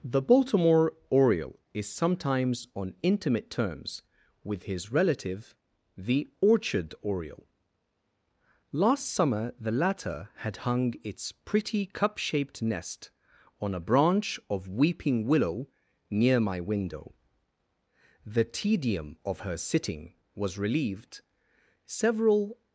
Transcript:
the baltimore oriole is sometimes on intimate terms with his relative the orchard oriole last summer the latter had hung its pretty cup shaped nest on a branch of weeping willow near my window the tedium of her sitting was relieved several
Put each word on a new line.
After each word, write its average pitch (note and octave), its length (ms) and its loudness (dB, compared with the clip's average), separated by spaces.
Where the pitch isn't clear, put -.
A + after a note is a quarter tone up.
the C3+ 180 0
baltimore E3+ 720 6
oriole A2 480 4
is G#2 120 -4
sometimes C3+ 880 0
on F#2+ 280 -6
intimate E3+ 480 0
terms F2+ 500 -6
with G2+ 200 -6
his F#2+ 280 -6
relative B2+ 640 -2
the B2 320 -2
orchard G3 640 2
oriole F2+ 420 -6
last G#3 420 0
summer A#2+ 460 0
the A2 120 -2
latter A2+ 640 -2
had - 280 -8
hung B2 300 0
its - 300 -10
pretty G#3 520 -2
cup - 320 -2
shaped - 460 -4
nest - 480 -4
on G2+ 140 -2
a F2 60 -4
branch D3+ 580 2
of F#2 200 -4
weeping B2 580 0
willow A#2+ 400 0
near A#2+ 300 4
my F#2+ 220 0
window F#2 540 -6
the A2+ 200 2
tedium A2+ 800 -2
of G2 160 -4
her F2+ 180 -4
sitting E2+ 580 -4
was F#2+ 220 -4
relieved A2 640 -4
several A3 720 0